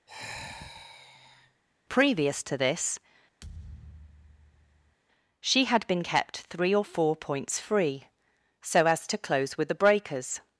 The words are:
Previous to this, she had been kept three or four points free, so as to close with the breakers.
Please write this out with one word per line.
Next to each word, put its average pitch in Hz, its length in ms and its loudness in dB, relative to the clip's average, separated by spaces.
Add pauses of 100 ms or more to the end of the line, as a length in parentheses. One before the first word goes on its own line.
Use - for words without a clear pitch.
(1900)
Previous 202 540 2
to 143 160 -6
this, 135 400 -2 (2500)
she 262 260 2
had 226 200 2
been 175 160 0
kept - 420 -2
three 180 320 0
or 208 120 2
four 156 320 0
points - 460 -6
free, 156 440 0 (560)
so 165 240 2
as 165 220 2
to 214 100 -4
close 139 400 -2
with 156 120 -2
the 170 80 -2
breakers. 202 680 2 (180)